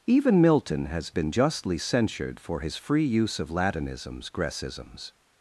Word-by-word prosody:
Even 250 - +6
Milton 135 - +4
has 80 -1 -6
been 75 - -2
justly 120 - +1
censured 65 -4 -1
for - - -7
his - - -6
free 150 +2 0
use 110 -5 0
of - - -5
Latinisms 70 -8 -4
Grecisms. 65 -2 -7
90 Hz, 145 wpm, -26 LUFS, -, -, Even